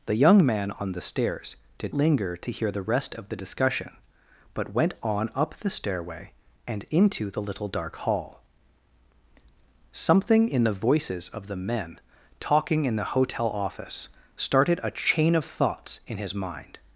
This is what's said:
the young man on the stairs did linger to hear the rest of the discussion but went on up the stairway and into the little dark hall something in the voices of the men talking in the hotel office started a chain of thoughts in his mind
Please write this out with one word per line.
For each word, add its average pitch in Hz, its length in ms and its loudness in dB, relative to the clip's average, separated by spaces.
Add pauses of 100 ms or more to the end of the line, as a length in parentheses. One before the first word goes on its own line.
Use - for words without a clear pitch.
the 110 80 0
young 165 300 8
man 104 260 0
on 98 220 -4
the 90 80 -6
stairs - 560 -4 (200)
did 101 160 -6
linger 139 420 2
to - 160 -6
hear 110 180 0
the 98 120 -2
rest 110 320 0
of 101 160 -12
the 104 60 -4
discussion - 600 -2 (580)
but 101 200 -4
went 135 280 2
on 110 320 0
up 143 220 -2
the 202 140 -4
stairway 87 640 -6 (360)
and 107 220 -6
into 160 400 2
the 104 120 -4
little 101 260 -6
dark 85 280 -6
hall 95 460 -4 (1500)
something 220 580 4
in 123 160 2
the 110 80 4
voices 104 580 0
of 101 160 -8
the 101 100 -6
men 92 440 -4 (380)
talking 151 460 0
in 117 120 0
the 104 160 -4
hotel 127 360 0
office - 600 -4 (280)
started 139 460 2
a 110 80 -2
chain - 440 0
of 160 100 2
thoughts - 640 -2
in 110 120 -8
his 95 160 -6
mind 87 440 -8 (180)